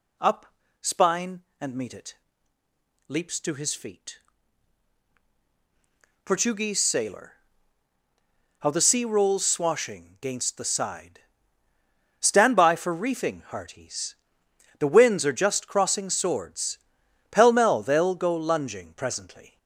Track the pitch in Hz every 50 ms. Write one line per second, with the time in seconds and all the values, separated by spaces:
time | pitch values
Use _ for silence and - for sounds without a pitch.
0 | _ _ _ _ - 196 214 - - _ _ _ _ _ _ _ - - - -
1 | 185 170 165 175 180 185 185 180 _ _ _ _ 147 139 123 127 131 110 - 98
2 | _ - - _ _ _ _ _ _ _ _ _ _ _ _ _ _ _ _ _
3 | _ _ 135 160 175 - - - - 180 151 127 147 143 - - - 110 90 _
4 | _ - - - _ _ _ _ _ _ _ _ _ _ _ _ _ _ _ _
5 | _ _ _ _ _ _ _ _ _ _ _ _ _ _ _ _ _ _ _ _
6 | _ _ _ _ _ - 196 180 - 233 226 196 214 214 202 - - - - 139
7 | 110 104 92 - - - - _ _ _ _ _ _ _ _ _ _ _ _ _
8 | _ _ _ _ _ _ _ _ _ _ _ _ - 147 143 170 - - - 247
9 | 240 226 214 208 202 196 196 190 - - - - 170 165 156 - - - 107 90
10 | 82 85 92 _ - 131 127 123 - - - - 120 - - - 127 104 90 82
11 | - - _ - _ _ _ _ _ _ _ _ _ _ _ _ _ _ _ _
12 | _ _ _ _ - - - 196 214 254 247 190 175 165 170 165 - 175 170 160
13 | 202 269 254 - - 143 95 85 - - - 107 87 - - 87 85 82 - -
14 | - - - _ _ _ _ _ _ _ _ _ _ _ _ _ 147 143 143 220
15 | 247 240 208 165 139 147 127 - 175 202 - - - - - 202 190 185 - 208
16 | 196 185 - - - 185 151 107 87 82 _ - - - - _ _ _ _ _
17 | _ _ _ _ _ _ - 196 233 247 233 240 233 214 151 110 104 131 143 156
18 | 175 185 185 170 185 175 170 165 160 160 165 156 143 123 101 95 85 82 85 -
19 | 135 127 110 104 98 85 - - - - _ _ _